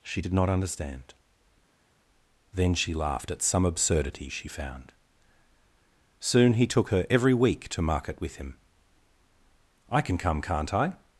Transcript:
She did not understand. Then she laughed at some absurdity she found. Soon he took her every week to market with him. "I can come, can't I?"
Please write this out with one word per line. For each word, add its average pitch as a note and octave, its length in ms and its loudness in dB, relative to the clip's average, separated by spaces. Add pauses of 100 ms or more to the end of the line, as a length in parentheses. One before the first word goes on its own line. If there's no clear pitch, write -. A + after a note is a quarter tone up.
She - 180 -6
did F2 140 -2
not F#2 160 4
understand. E2 640 -4 (1400)
Then F2+ 200 2
she E2+ 200 -2
laughed D2+ 380 -4
at D2+ 100 -8
some F#2 240 2
absurdity D#2 640 0
she - 180 -12
found. C2 440 -12 (1300)
Soon B2 340 6
he A#2 120 4
took - 240 0
her F#2 220 2
every B2+ 240 4
week A#2+ 360 2
to - 120 -4
market D#2+ 380 -4
with D#2 160 -8
him. C2+ 200 -14 (1300)
"I B2+ 100 2
can F#2+ 180 -2
come, D#2+ 240 0
can't D2+ 300 -2
I?" C3+ 220 0 (260)